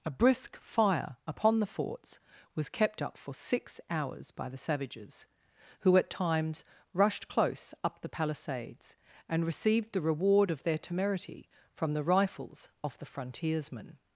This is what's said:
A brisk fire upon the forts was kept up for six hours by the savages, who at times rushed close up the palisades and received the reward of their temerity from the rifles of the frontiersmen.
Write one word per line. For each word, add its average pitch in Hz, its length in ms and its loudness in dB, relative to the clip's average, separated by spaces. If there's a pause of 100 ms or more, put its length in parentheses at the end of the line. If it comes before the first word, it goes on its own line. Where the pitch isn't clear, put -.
A - 60 -4
brisk 240 480 4
fire 190 600 0 (100)
upon 220 320 4
the 208 80 2
forts - 520 -6 (360)
was 156 140 -2
kept - 340 0
up 131 140 -6
for - 180 -12
six - 440 -4 (100)
hours 147 420 -4
by 127 180 -6
the 127 80 -10
savages, - 680 -6 (540)
who 185 140 6
at 185 140 4
times 160 540 0 (300)
rushed 196 360 2
close - 560 0
up - 180 -4
the 160 80 -8
palisades 147 880 -6 (320)
and 165 160 0
received 214 480 0
the 190 80 0
reward 180 520 4
of 151 120 -4
their 156 140 0
temerity 185 720 -4 (240)
from 151 220 -2
the 147 80 0
rifles 180 680 0 (140)
of 143 160 -6
the 147 80 -12
frontiersmen. 143 920 -6 (180)